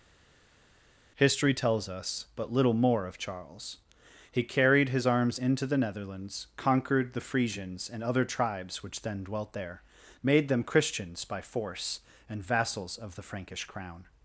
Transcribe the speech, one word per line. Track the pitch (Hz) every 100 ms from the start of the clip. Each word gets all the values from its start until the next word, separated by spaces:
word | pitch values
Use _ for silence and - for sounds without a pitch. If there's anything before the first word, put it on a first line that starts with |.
| _ _ _ _ _ _ _ _ _ _ _ -
History | 139 - 143
tells | 131 123 110 98
us | 92 - - -
but | - 90
little | 120 127
more | 113 127 113 92
of | -
Charles. | - 92 76 95 - - _ _ - - -
He | 127
carried | 120 - 131 143 135
his | 131
arms | 123 123 120 117
into | 127 135 135
the | 139
Netherlands, | 110 101 98 95 98 - -
conquered | - 135 131 - 135 123
the | 120
Frisians | - 131 120 101 92 90 -
and | 113
other | 117 123
tribes | 123 - 120 98 92 -
which | 95 -
then | 110 98
dwelt | 95 107 107
there, | 107 90 92 _ - - -
made | 131 147 143
them | 123
Christians | 110 160 147 - 90 85
by | - 98
force, | - 127 104 85 - - _ - -
and | 107 90
vassals | 117 113 - 87 -
of | 110 92
the |
Frankish | - 101 90 92
crown. | - 104 92 85 - _